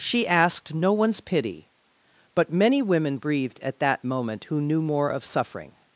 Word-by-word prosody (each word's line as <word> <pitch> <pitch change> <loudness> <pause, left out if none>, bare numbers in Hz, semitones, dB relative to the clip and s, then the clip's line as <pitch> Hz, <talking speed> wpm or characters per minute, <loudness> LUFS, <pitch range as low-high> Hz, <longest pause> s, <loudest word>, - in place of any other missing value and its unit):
She 240 -1 +1
asked 170 -2 +3
no 180 +5 +2
one's 220 0 +1
pity, - - -3 0.6
but 170 -3 +2
many 220 +11 +4
women 160 - +1
breathed 140 -6 -2
at 135 - -6
that 135 -3 +2
moment 125 -4 -4
who 155 - -2
knew 155 +2 0
more 145 -2 0
of 135 -3 -5
suffering. - - -5
155 Hz, 170 wpm, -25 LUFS, 140-180 Hz, 0.6 s, many